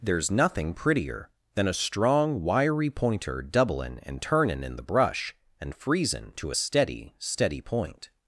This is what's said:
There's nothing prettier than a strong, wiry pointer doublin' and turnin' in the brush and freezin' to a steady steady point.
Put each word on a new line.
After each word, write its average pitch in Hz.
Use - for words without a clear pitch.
There's 90
nothing 98
prettier 101
than 101
a 90
strong, 135
wiry 143
pointer 101
doublin' 67
and 67
turnin' 110
in 64
the 62
brush -
and 143
freezin' 139
to 73
a 65
steady 65
steady 76
point. -